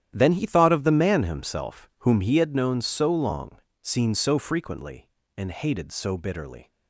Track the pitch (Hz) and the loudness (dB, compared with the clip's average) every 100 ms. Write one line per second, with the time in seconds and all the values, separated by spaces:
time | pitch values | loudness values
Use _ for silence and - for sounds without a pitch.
0 | _ 104 135 175 - 170 165 165 143 151 | _ 2 4 4 2 4 4 4 4 4
1 | 175 196 90 73 - 80 64 - - _ | 4 2 0 -4 -6 -6 -8 -12 -20 _
2 | 123 110 95 151 160 135 127 127 - - | 2 2 2 2 2 0 0 -2 -4 -2
3 | 156 170 131 73 - - _ _ - 131 | 0 0 -2 -4 -8 -16 _ _ -6 0
4 | 117 104 - 147 - 165 - 87 71 67 | 0 0 0 0 0 -6 -6 -10 -10 -14
5 | _ _ _ - 95 - 151 107 73 - | _ _ _ -8 -8 -4 -4 -4 -6 -6
6 | 101 92 95 85 69 62 - _ | -4 -4 -6 -8 -10 -14 -20 _